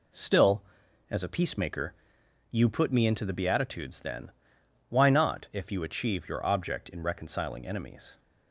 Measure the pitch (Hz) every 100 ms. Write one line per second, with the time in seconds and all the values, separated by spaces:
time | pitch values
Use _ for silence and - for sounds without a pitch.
0 | _ - - 185 104 104 - _ _ _
1 | _ 95 87 - 170 - 80 - 76 -
2 | _ _ _ _ _ 113 117 - 160 127
3 | 113 110 95 92 90 117 131 - 69 -
4 | - 60 64 _ _ _ _ _ _ 120
5 | 139 139 143 57 - 101 - 95 80 -
6 | - 92 - 80 90 98 87 64 - 85
7 | 82 - 82 - 80 60 62 101 64 -
8 | - - _ _ _